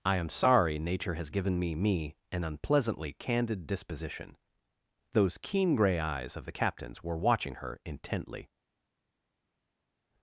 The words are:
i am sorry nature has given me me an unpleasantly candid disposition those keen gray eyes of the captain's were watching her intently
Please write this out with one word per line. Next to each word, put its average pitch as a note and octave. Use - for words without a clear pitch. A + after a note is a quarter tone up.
i F#2+
am E2+
sorry F2+
nature F2
has D#2
given F#2
me E2+
me E2
an F2
unpleasantly E2
candid A2+
disposition D2+
those G2
keen F#3
gray G2
eyes C#2+
of C2+
the -
captain's C#2+
were E2+
watching F#2
her B1
intently C#2